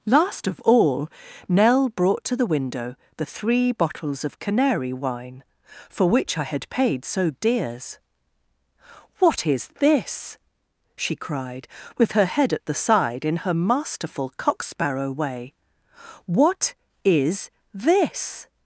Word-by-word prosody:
Last 295 - +3
of - - -3
all 155 - +4 0.4
Nell 235 +8 +5
brought 195 -3 +1
to 250 - 0
the 250 0 +1
window 130 - -3 0.2
the 155 - -3
three 245 +8 +1
bottles 155 - -3
of 145 - -7
Canary 215 - +1
wine, 130 0 -6 0.5
for 185 -3 +1
which 235 -5 +2
I 150 - -1
had 140 -2 -6
paid 195 - 0
so 185 -4 0
dears. 140 - -3 1.2
'What 345 - +4
is 140 -5 0
this?' 295 0 +1 0.6
she - - -2
cried, 130 -4 -7 0.3
with 235 -3 +3
her 210 -2 +5
head 265 +8 +1
at - - -3
the 150 - -3
side 150 - +2
in 155 +2 0
her 180 +1 -2
masterful 170 - -2
cock - - -1
sparrow 135 -1 -3
way. 130 -3 -6 0.7
'What 325 - +3 0.3
is 170 0 +2 0.2
this? 325 - 0
175 Hz, 130 wpm, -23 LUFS, -, 1.2 s, Nell